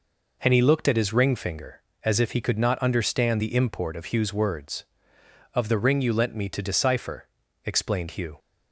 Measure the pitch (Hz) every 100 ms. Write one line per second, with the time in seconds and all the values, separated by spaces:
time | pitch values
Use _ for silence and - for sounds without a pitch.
0 | _ _ _ _ 127 123 127 160 - 113
1 | 101 110 135 123 90 78 67 - _ _
2 | 113 107 117 123 - 107 120 131 127 120
3 | 107 - 120 110 107 123 127 - 87 82
4 | - 117 104 101 107 80 73 - - _
5 | _ _ _ - _ 135 107 110 117 143
6 | 127 110 120 107 101 - 98 - 131 127
7 | - 73 - _ _ _ - - - 98
8 | 85 - 82 73 _ _ _